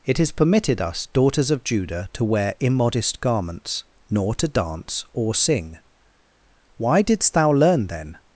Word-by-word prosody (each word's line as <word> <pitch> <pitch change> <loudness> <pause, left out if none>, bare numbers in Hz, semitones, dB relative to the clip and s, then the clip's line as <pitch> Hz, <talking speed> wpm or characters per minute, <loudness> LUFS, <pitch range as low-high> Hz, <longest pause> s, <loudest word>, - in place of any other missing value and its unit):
"It 130 +1 -1
is 165 -3 +2
permitted 160 - +2
us 85 +1 -5
daughters 135 +2 +2
of 145 -5 -1
Judah 95 -5 -4
to 120 - -4
wear 105 -3 0
immodest 120 -3 0
garments." 100 -9 -3 0.3
"Nor 105 +1 -1
to 165 - 0
dance 85 - -4
or 110 -2 -2
sing? 110 - +1 1.0
Why 150 - +3
didst 215 -1 +3
thou 155 -3 +4
learn, 145 - +4
then?" 80 -2 -11
120 Hz, 150 wpm, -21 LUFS, 100-150 Hz, 1.0 s, thou